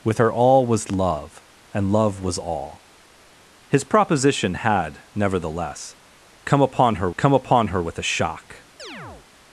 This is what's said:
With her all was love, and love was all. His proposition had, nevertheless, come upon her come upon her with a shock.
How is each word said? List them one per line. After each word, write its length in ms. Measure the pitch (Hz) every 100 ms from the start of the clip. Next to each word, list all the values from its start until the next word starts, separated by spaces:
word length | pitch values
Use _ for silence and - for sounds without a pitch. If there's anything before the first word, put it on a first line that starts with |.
With 160 | 113 110
her 140 | 113
all 340 | 113 127 135
was 260 | 120 110 -
love, 520 | 98 92 76 73 - - _ -
and 180 | 107 98
love 300 | 107 107 95
was 160 | 92 87
all. 480 | 85 78 71 - _ _ _ _ _ _ _ _ _
His 160 | 139
proposition 720 | - 214 196 151 139 131 101
had, 460 | 85 113 101 80 71 -
nevertheless, 840 | 104 101 92 80 82 80 - - - _ _ _ -
come 160 | - 143
upon 340 | 131 - 123
her 160 | 92 92 85
come 160 | 143
upon 340 | 135 - 127 107
her 160 | 92
with 160 | 82 87
a 40 |
shock. 600 | - - 87 78 - - - - 480 247 123 - - _ _